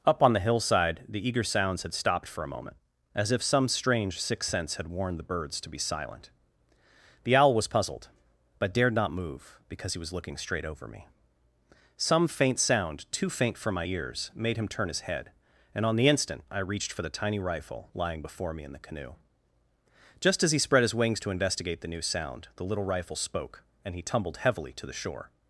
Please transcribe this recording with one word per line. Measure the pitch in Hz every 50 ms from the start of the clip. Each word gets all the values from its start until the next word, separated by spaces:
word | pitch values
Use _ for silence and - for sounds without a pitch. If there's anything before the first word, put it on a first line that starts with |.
| _
Up | 160 156 - 143
on | 127 113
the | 101
hillside | 90 113 117 117 - - 113 92 85 82 82 - -
the | - 85 104 95
eager | 123 117 123 104
sounds | - - 107 98 95 92 90 -
had | 87 -
stopped | - - 107 90 90 -
for | - - - 78
a |
moment, | 69 65 62 62 - - _ _ _ _ _ _ _ _
as | 101 104 101
if | 123 117 -
some | - - 139 131
strange | 120 - - - 131 123 113 104 95 90 -
sixth | - - 117 - - -
sense | - 92 82 78 -
had | - 82
warned | 80 87 90 95 92 87 80
the | 80
birds | - 92 87 78 71 - -
to | - 82
be | 78
silent. | 71 - - 82 76 76 57 - - - - _ _ _ _ _ _ _ _ _ _ _ _ _ _ _ - - _ _
The | 117 123
owl | 135 143 143 123
was | 110 -
puzzled; | - - 113 95 - 69 57 - - _ _ _ _ _ _ _ _ _
but | _ 107 95 90
dared | 120 123 127 110
not | 113 107 85
move, | 78 90 90 80 67 65 - - - - _ _
because | - - - 95 -
he | 90
was | 82 78
looking | 90 87 - - 73
straight | - - - 95 78 78
over | 78 76 - -
me. | 55 55 - - - _ _ _ _ _ _ _ _ _ _ _ _ - _ _ _ _
Some | - - - 160 165 170
faint | 156 - - 139 131 123 -
sound, | - - 131 110 90 80 76 76 - _
too | - - 196 185
faint | - - 127 117 - -
for | - 110
my | 95 87
ears, | 85 90 92 87 69 62 - - - - -
made | - 113 117 113
him | 110 107 98
turn | - - 107
his | 85 73 -
head, | - - 90 65 58 - _ _ _ _ _ _ _ _ _
and | 104 107
on | 113 110
the | 113 127
instant | 143 147 139 - - 78 - - _
I | - 98
reached | 95 87 101 101 - -
for | - -
the | 87 78
tiny | - - 107 104 104 101
rifle | 92 90 85 76 - - 64 57 50 - _
lying | - 87 85 82 80
before | 76 - - - 95 85
me | 80 80 71
in | 69 69
the | 69
canoe. | - - 82 76 67 62 - _ _ _ _ _ _ _ _ _ _ _ _ _ _ _ _ _ - - _ -
Just | - 185 190 - 208
as | 160
he | 156 139
spread | - - 143 131
his | 120 107 104
wings | 113 117 113 110 -
to | - 104
investigate | 95 90 95 95 - - 87 90 85 -
the | - 82
new | 85 82
sound, | 82 - - 87 78 67 60 - - - _
the | - 92
little | 95 107 104 98
rifle | 95 95 90 85 - 78
spoke, | - - - - 87 69 - - - _ _ _ _
and | _ 98 87
he | 90
tumbled | - - - 120 98 87 - -
heavily | - 131 110 87 76 64 -
to | - -
the | 69
shore. | - - - 95 73 - - - _ _ _